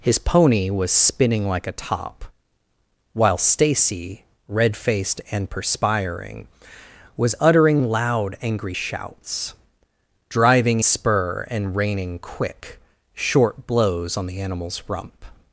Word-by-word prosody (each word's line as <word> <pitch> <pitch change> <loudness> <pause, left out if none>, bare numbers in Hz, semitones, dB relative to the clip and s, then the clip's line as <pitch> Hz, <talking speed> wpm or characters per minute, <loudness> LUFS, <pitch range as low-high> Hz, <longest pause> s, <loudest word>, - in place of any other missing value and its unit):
His 120 -2 +3
pony 125 - +3
was 95 -2 -2
spinning 115 +1 +4
like 90 -2 -4
a - - -4
top, - - -8 0.9
while - - +3
Stacy 105 - +2 0.2
red 110 +1 +1
faced 100 -4 -2
and 100 -2 -4
perspiring 95 -3 -3 0.7
was 120 -2 0
uttering 155 -4 +5
loud, 110 -3 -1
angry 105 -5 -5
shouts, 90 - -6 0.7
driving 120 0 +4
spur 100 -5 +1
and 100 -5 -5
raining 100 -4 -3
quick, - - -9 0.3
short 135 - +1
blows 95 -8 -1
on 100 -3 -5
the 90 +1 -9
animal's 90 -3 -7
rump. - - -10
105 Hz, 110 wpm, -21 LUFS, 95-120 Hz, 0.9 s, uttering